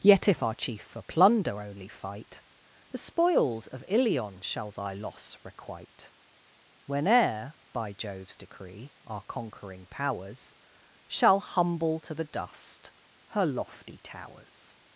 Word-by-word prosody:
Yet 200 -1 +10
if 195 -8 +5
our 115 -3 0
chief 120 -8 -2
for - - -13
plunder 190 - +5
only 100 -2 -11
fight, 100 +1 -10 0.5
The - - -6
spoils 225 - +2
of 130 - -12
Ilion 140 - +1
shall 105 +2 -3
thy 100 -1 -6
loss 100 +2 -3
requite, - - -12 0.8
Whene'er, 140 - +3 0.2
by 110 -4 -4
Jove's 95 -2 -6
decree, 100 +9 -14
our 105 -2 -8
conquering 100 -5 -10
powers 120 -5 -3 0.5
Shall 195 - +6
humble 170 -4 +1
to 160 0 -8
the 160 - -2
dust 150 - -3 0.4
her - - +1
lofty - - -5
towers." - - -5
115 Hz, 125 wpm, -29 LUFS, 100-165 Hz, 0.8 s, Yet